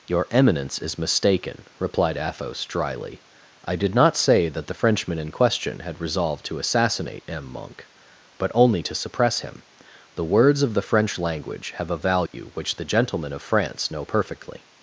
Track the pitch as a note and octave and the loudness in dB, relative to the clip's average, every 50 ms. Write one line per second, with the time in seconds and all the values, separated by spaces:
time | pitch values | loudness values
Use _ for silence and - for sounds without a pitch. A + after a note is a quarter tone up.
0 | _ - F2+ E2+ F2 - A2 B2+ C#3 A#2+ F2 D2 C2+ C#2 - - - D#2+ - - | _ 0 0 0 0 2 4 6 6 6 4 2 -2 -6 -8 -6 -6 -6 -4 -4
1 | D#2+ - - - - G2+ G2 F2+ - C#2 - - - - _ - F#2 F2 - G2+ | -4 -2 -2 2 4 4 2 2 0 -6 -10 -10 -18 -20 _ -6 -6 -2 2 2
2 | F2 E2 D#2 C#2+ D#2 D#2+ - - D2 A#1+ - - - - - F2+ D#2+ C#2+ C2 A#1 | 2 2 0 -2 -4 -4 -4 -6 -10 -8 -8 -10 -10 -6 -4 -2 -2 -2 -4 -8
3 | G1+ G1+ - - _ _ _ - - - _ _ - - F2+ E2+ G2 F#2+ G2 A#2+ | -8 -10 -12 -16 _ _ _ -20 -20 -20 _ _ -6 -6 -2 0 0 2 6 6
4 | C#3+ E3 - - - - B2 G2+ E2+ D#2+ C#2+ D#2+ D2+ - E2+ - - A2+ A2 - | 6 6 4 2 4 4 6 6 4 2 -2 -6 -6 -6 -4 2 2 2 2 2
5 | - - F2 D#2+ D#2 D#2 - - B2+ A#2 - - - - G#1 - - E2 D#2+ - | 0 -2 -4 -4 -4 -6 0 2 2 2 2 -2 -6 -6 -8 -6 -8 -10 -8 -6
6 | E2 D#2+ D#2+ F#2+ F2 D#2+ D2+ - - - E2+ C#2+ C#2 - - A#2+ A#2 A2+ - - | -6 -4 0 0 0 0 -2 -4 -6 -8 -6 -6 -4 0 2 2 2 2 0 -2
7 | E2+ C2 G#1 - _ - E2 D#2 C#2 C2 B1+ A2 G#2 - - - - _ _ _ | -6 -8 -8 -12 _ -8 -8 -8 -8 -10 -10 -12 -12 -12 -16 -20 -20 _ _ _
8 | - - - _ _ _ _ _ F#2+ F#2+ - A#2 B2 B2 G#2+ F2 D#2+ - - - | -20 -20 -20 _ _ _ _ _ -4 0 6 6 6 6 6 2 0 -4 -6 -6
9 | - - - - A#2+ A#2+ - - - - - - _ _ _ _ - - - - | -8 -8 0 0 2 2 2 -2 -8 -8 -12 -16 _ _ _ _ -20 -20 -20 -20
10 | - _ _ - E2+ D#2+ F#2 A2 B2 C#3+ D3 C#3+ C#3 A#2+ G#2+ G#2 - - - G#2+ | -20 _ _ -6 -2 2 4 6 6 6 6 4 0 0 0 -2 0 2 2 2
11 | G#2+ G#2+ - - E2+ E2 E2 D2+ C2+ A#1 G1+ G1+ - - - - F2 E2 F2+ D#2+ | 2 2 -2 -2 -2 -2 -2 -4 -6 -8 -10 -10 -10 -12 -8 -6 -4 -4 -4 -2
12 | E2+ F#2 F#2 F#2 F2 - - A#1+ G1+ - - E2 D#2+ - - - E2 D2+ - A2 | 0 0 2 2 0 -2 -6 -12 -14 -10 -10 -8 -6 -6 -6 -6 -4 0 2 2
13 | B2 - - F2 D#2 C#2+ C#2+ C#2 - - A2+ G#2+ F2+ B1+ A#1+ C#2 - - D#2 D2 | 2 2 -2 -6 -4 -6 -8 -10 -4 0 0 0 0 0 -6 -8 -8 -6 -6 -8
14 | C#2+ - - A2 G2 - - - - - - - _ _ _ _ | -6 -2 0 0 0 -2 -8 -14 -12 -16 -16 -16 _ _ _ _